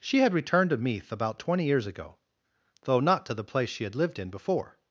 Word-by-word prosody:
She 275 - +2
had 260 -6 +6
returned 175 +2 +3
to 145 - +3
Meath 115 -4 -4
about 110 -1 -3
twenty 175 0 -1
years 140 -5 +2
ago, 100 - -12 0.7
though 130 -1 +4
not 185 +8 +4
to 120 - -4
the 110 - -6
place 125 +3 -2
she - - -6
had 105 +1 -7
lived 170 +4 -1
in 95 -2 -8
before. 100 - -4
130 Hz, 235 wpm, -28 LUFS, 110-170 Hz, 0.7 s, had